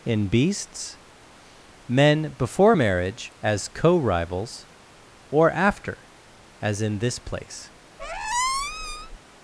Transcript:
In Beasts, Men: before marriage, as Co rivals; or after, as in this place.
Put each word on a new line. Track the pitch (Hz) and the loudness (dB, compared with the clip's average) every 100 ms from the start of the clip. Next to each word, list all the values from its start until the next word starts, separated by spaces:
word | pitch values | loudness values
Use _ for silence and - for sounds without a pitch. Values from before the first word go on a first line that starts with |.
In | - 110 101 | 0 0 2
Beasts, | 117 160 202 - - - - - - - - - - - - - | 2 2 -2 -10 -14 -14 -16 -20 -20 -20 -20 -20 -20 -20 -20 -2
Men: | 123 147 151 151 135 | 4 6 4 -2 -4
before | 127 - 202 | -4 4 6
marriage, | 226 110 90 90 113 - - | 6 4 2 0 -4 -16 -4
as | 110 104 - | -2 -2 -4
Co | - 160 180 | 0 2 4
rivals; | 123 87 85 90 113 - - - - - - - - | 2 0 -2 -6 -8 -12 -20 -20 -20 -20 -20 -20 -2
or | 147 160 | 2 2
after, | 147 196 - - - - - - - - - | 4 0 0 -10 -12 -16 -20 -20 -20 -20 -6
as | 107 101 | -4 -2
in | 110 104 | -2 -2
this | 120 - | -4 -6
place. | - - - - - - - - 587 698 880 960 1047 1077 1077 1077 1077 1077 1077 - - - | -10 -10 -10 -16 -18 -20 -20 -16 -12 -8 -4 -2 0 -2 -6 -8 -12 -12 -14 -18 -20 -20